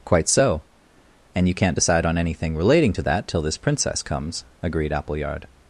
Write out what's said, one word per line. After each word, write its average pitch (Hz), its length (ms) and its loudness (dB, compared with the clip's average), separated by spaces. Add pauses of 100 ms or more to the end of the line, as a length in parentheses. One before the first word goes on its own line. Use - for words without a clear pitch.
"Quite 82 240 2
so 120 340 2 (720)
and 90 120 2
you 87 60 2
can't 90 240 0
decide 82 300 2
on 85 120 0
anything 82 400 -2
relating 120 360 4
to 92 100 -4
that 76 240 -2
till 85 140 -2
this 78 160 -2
Princess - 460 -2
comes," 73 420 -6 (160)
agreed 78 300 -2
Appleyard. 73 560 -6 (220)